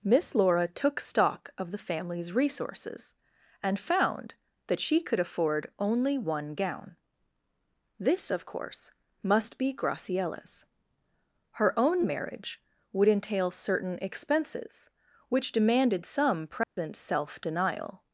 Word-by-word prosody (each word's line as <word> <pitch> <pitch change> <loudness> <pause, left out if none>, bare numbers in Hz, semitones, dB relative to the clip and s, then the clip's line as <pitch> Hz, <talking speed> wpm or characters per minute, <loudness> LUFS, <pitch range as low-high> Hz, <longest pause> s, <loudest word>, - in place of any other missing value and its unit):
Miss 255 - +5
Laura 180 -6 +4
took 280 +11 -1
stock - - +1
of 190 -2 -5
the 205 - -6
family's 175 -1 -5
resources, 285 - 0 0.5
and 195 0 0
found 350 - 0 0.3
that - - 0
she 325 +2 +3
could 340 - -1
afford 155 -3 -1
only 240 +7 +1
one 150 - -3
gown. 190 0 -5 1.0
This, 370 - +3
of - - -2
course, - - -6 0.3
must 215 +2 +3
be 265 +1 0
Graciella's. 185 -8 -2 0.9
Her - - +2
own 330 +9 +4
marriage - - -6 0.3
would 200 +2 +6
entail 200 -3 +1
certain 185 -1 -1
expenses 310 - 0 0.4
which 260 +1 +1
demanded 225 -4 +4
some 275 - +2
present 175 -2 -5
self 150 0 -2
denial. 185 +3 -3
200 Hz, 120 wpm, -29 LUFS, 175-265 Hz, 1.0 s, would